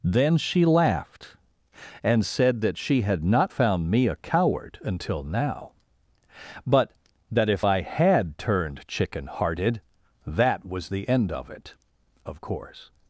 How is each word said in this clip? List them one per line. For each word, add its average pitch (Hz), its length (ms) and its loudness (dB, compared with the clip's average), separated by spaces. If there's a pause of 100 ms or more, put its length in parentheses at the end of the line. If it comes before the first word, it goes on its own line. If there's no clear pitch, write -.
Then 131 340 2
she 175 280 2
laughed, 160 680 0 (680)
and 113 220 4
said 123 360 0
that 101 160 -2
she 135 240 0
had 98 220 0
not 120 300 2
found 90 400 2
me 120 160 2
a 87 100 -2
coward - 680 -2
until 90 400 -4
now, 92 500 -4 (920)
but 127 260 2 (380)
that 110 180 2
if 104 180 2
I 95 180 2
had 143 560 2
turned 82 480 -2
chicken 78 400 -4
hearted, 92 540 -2 (460)
that 101 400 0
was 90 220 -8
the 98 200 -4
end 120 240 2
of 65 180 -8
it, - 240 -18 (500)
of 78 160 -12
course. - 500 -10 (200)